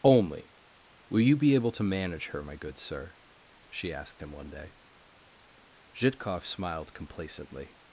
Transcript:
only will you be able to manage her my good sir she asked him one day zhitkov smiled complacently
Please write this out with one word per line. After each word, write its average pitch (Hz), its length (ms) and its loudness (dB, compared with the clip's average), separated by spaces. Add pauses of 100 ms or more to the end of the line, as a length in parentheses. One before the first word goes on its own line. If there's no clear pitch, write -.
only 107 500 6 (560)
will 110 100 2
you 131 180 6
be 143 160 6
able 120 180 4
to - 120 -4
manage 95 440 -2
her 71 140 -6
my 71 140 -12
good 71 240 -10
sir 76 380 -10 (520)
she 87 240 -8
asked 71 300 -10
him 73 100 -12
one 73 180 -12
day 71 240 -14 (1200)
zhitkov 107 520 -2
smiled 82 480 -6
complacently 73 840 -12 (160)